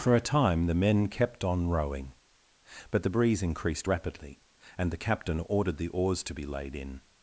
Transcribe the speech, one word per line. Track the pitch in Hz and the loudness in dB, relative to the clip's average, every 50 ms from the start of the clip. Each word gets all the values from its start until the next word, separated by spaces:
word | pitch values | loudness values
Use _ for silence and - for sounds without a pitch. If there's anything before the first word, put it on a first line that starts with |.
For | - 127 120 | 6 6 4
a | 117 - | 4 4
time | - 143 147 131 95 85 82 85 | 2 2 4 4 4 4 4 2
the | 85 82 87 | 2 4 4
men | 92 104 107 104 104 101 | 4 4 4 4 2 0
kept | - - 123 - - - - | 0 0 -2 -2 0 -4 -2
on | 92 90 90 87 85 | 0 0 0 0 2
rowing, | 85 82 76 71 69 67 67 67 - _ _ _ _ _ _ _ _ _ _ - - - - - | 2 0 0 -2 -4 -6 -8 -12 -16 _ _ _ _ _ _ _ _ _ _ -20 -20 -20 -10 -2
but | - 104 - | -2 0 0
the | 98 | 0
breeze | 90 117 120 117 110 87 92 | 2 2 2 4 2 2 0
increased | 85 78 - - 87 78 - - | -2 -2 0 -2 -2 -2 -2 0
rapidly, | 95 92 82 - 82 - - 73 69 69 _ _ _ _ _ - - - | 0 -2 0 -2 -8 -8 -8 -18 -18 -20 _ _ _ _ _ -20 -16 -6
and | - 90 87 | -2 -2 -2
the | 82 - - | -2 -2 -2
captain | 110 110 - - - 78 80 85 - | -2 -2 -2 -2 -4 -2 -2 -2 0
ordered | 104 101 101 92 80 | 0 0 0 0 -2
the | 71 85 85 | -2 -6 -4
oars | - 90 92 95 92 - | -2 0 0 0 0 -2
to | - - 82 | -6 -10 -10
be | 78 71 | -8 -8
laid | 71 69 69 71 69 67 | -8 -8 -8 -8 -8 -10
in. | 71 67 67 67 65 _ _ _ _ | -10 -10 -10 -12 -14 _ _ _ _